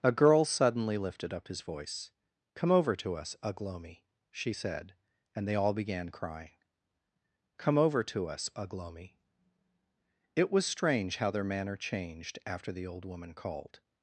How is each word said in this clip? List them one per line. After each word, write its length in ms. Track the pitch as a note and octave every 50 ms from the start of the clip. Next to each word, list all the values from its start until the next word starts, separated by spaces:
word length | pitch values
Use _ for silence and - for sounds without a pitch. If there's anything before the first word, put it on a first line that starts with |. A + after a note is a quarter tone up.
| -
A 80 | B2+
girl 340 | A#2+ - D3 D3+ D#3 D#3 D#3
suddenly 520 | - - - C#3 B2 A#2 A#2+ A2+ A2 G#2+
lifted 340 | G#2 G2 F#2 - - - F2 F#2
up 140 | E2+ _
his 140 | - F#2 -
voice. 500 | - - G#2 D2 D2 - - - - - _ _ _ _ _ _ _ _ _
"Come 160 | - - E3+
over 240 | F#3 F#3 D#3+ C3 G2
to 200 | - - F#2+ F2
us, 200 | D#2 D#2 - - _ -
Ugh 180 | G#2+ F#2 -
lomi," 440 | G#2 G2 F#2 F2 E2+ E2 F2 _ _ _ _ _ _ _
she 200 | _ - - B2
said. 460 | G#2+ - - G2+ D#2+ D2+ - F#2 - _ _ _ _ _ _ _ _
And 120 | G#2+ G2+
they 80 | G2+ G#2
all 180 | G#2 G2 G#2 G2+
began 360 | A2 G#2 G#2+ G2 F2+ F2 F2
crying, 420 | - - - E2 D#2+ D#2+ E2 E2 _ _ _ _ _ _ _ _ _ _ _ _ _ _ _ _ _ _ _ _ _
"Come 200 | - - D3+ D3
over 260 | D3 D#3 D#3+ D3 B2 G#2+
to 220 | - - G#2+ F#2
us, 220 | D#2+ D2 - - - _
Ugh 180 | - G#2 F2+ -
lomi." 440 | F#2 F2 E2+ E2 E2+ F2+ G2 _ _ _ _ _ _ _ _ _ _ _ _ _ _ _ _ _ _ _ _ _ _ _ _ _
It 160 | D#3 F3+ F#3+
was 140 | G3 G3 F#3
strange 520 | - - - - E3 C#3 A2+ G2 F#2 -
how 140 | - A2+ G2+
their 120 | G2 G#2 G2
manner 320 | G2 G2 G2 G2 G2+ G2
changed 640 | - - - - G2 F2+ E2+ D#2+ D#2+ D#2+ - - - _
after 240 | G#2+ F#2 F2+ - -
the 160 | F#2 F2+ F2+
old 160 | F#2 F2 F2+ F#2
woman 300 | F#2+ F2+ E2+ F2 E2+ D#2
called. 480 | - - F#2+ D#2 D2 - - - - _ _ _ _